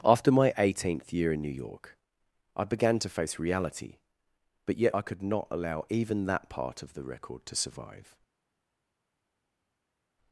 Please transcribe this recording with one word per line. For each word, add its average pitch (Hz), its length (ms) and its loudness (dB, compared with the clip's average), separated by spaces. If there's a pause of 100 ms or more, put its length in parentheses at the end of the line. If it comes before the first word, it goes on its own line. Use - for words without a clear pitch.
After 123 280 8
my 131 260 6
eighteenth 95 560 0
year 85 180 2
in 76 100 0
New 73 100 -4
York, 60 440 -12 (600)
I 98 80 -2
began 113 360 2
to 104 100 -4
face - 280 -4
reality, 87 600 -2 (680)
but 98 120 -2
yet 113 180 2
I 101 80 0
could 95 200 -8
not 101 300 -2
allow 82 380 -4
even 107 380 0
that 92 220 -2
part 64 340 -8
of 69 100 -18
the 76 100 -10
record 64 440 -12
to - 100 -8
survive. - 600 -10 (2250)